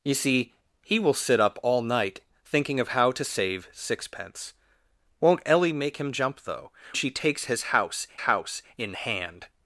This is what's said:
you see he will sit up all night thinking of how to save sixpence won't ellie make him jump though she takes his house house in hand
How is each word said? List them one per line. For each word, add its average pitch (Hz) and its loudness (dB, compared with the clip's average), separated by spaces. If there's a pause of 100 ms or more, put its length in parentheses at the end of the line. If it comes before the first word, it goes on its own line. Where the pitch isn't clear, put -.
you 143 0
see 131 0 (300)
he 214 0
will 170 4
sit 120 2
up 104 4
all 123 2
night 117 -2 (240)
thinking 143 0
of 120 0
how 123 4
to 135 -4
save 95 -2
sixpence - -8 (680)
won't 165 4
ellie 170 4
make 143 -4
him 143 -4
jump 135 -4
though 95 -10 (240)
she - -2
takes - -2
his - -2
house - 0 (120)
house - 0 (160)
in 104 -6
hand 90 -8 (180)